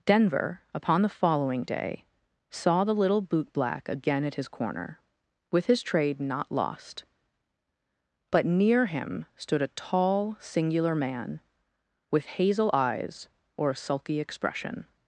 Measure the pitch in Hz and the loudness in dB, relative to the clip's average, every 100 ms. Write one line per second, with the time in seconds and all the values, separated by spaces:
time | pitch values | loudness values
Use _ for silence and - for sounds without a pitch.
0 | - 208 208 - 156 180 _ 160 - 170 | 6 6 6 2 -2 -6 _ -6 2 2
1 | 208 - 175 151 135 127 - - - - | 2 2 2 2 0 -2 -4 -4 -4 -8
2 | _ _ _ _ _ - 175 170 202 214 | _ _ _ _ _ -2 2 2 2 2
3 | 190 208 190 165 147 - 123 151 - 147 | 2 2 0 -2 0 -2 -2 -4 -6 -4
4 | 147 143 147 139 135 - 110 85 - - | 0 0 -2 -4 -10 -6 -6 -6 -10 -14
5 | _ _ _ _ _ 170 175 240 - 165 | _ _ _ _ _ 0 2 0 2 0
6 | 147 139 139 131 - 135 80 - - - | 0 -2 -4 -4 -4 -2 -2 -4 -16 -20
7 | _ _ _ _ _ _ _ _ _ _ | _ _ _ _ _ _ _ _ _ _
8 | _ _ _ 170 156 180 208 240 226 156 | _ _ _ 0 2 2 4 2 0 -4
9 | - - - _ - 151 139 - - 185 | -6 -8 -10 _ -4 -2 -2 -6 -2 0
10 | 185 196 214 214 - 170 160 165 165 160 | 2 0 -2 -8 -4 -2 0 0 0 0
11 | 131 127 - 156 _ _ _ _ _ _ | -2 -4 -8 -10 _ _ _ _ _ _
12 | _ 151 - - 190 202 220 139 127 110 | _ -2 -2 0 0 2 4 4 4 0
13 | - - - _ _ - 147 131 - 139 | -6 -10 -20 _ _ -2 -2 -2 -4 -4
14 | - 151 147 - - - - - - _ | -2 -4 -4 -4 -4 -4 -8 -10 -14 _